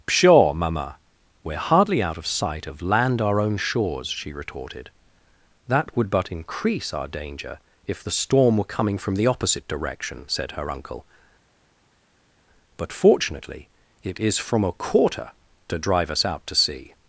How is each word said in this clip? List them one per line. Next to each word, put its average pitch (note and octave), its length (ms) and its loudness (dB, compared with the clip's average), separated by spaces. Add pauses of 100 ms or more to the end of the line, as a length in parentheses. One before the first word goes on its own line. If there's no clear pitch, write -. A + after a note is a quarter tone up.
"Pshaw, D3+ 480 8
mamma! D#2+ 420 -4 (460)
we're D#2 140 -6
hardly F3 440 2
out E2 160 -2
of E2 80 -12
sight D#2 400 -4
of D2 160 -12
land A2+ 400 2
our G#2 180 2
own G#2 160 0
shores," F2+ 520 -2
she - 260 -8
retorted. C#2 560 -12 (800)
"That C3+ 280 0
would A2 140 0
but F#2+ 220 0
increase F2+ 600 -6
our C#2+ 160 -6
danger C#2+ 520 -12 (260)
if - 180 -8
the G2+ 100 -8
storm B2+ 460 4
were G2+ 60 2
coming G#2 340 -2
from G2 200 -4
the G#2+ 100 2
opposite - 400 -2
direction," C2 600 -8
said - 240 -6
her D2 200 -6
uncle; C2 380 -10 (1700)
"but E2 120 -6
fortunately, - 760 2 (340)
it F#2 160 -8
is G#2+ 200 0
from G#2+ 260 0
a F2 80 -2
quarter - 600 0 (340)
to E2+ 120 -4
drive F2 300 2
us D2+ 160 -2
out D#2+ 220 -6
to - 80 -12
sea." - 400 -2 (140)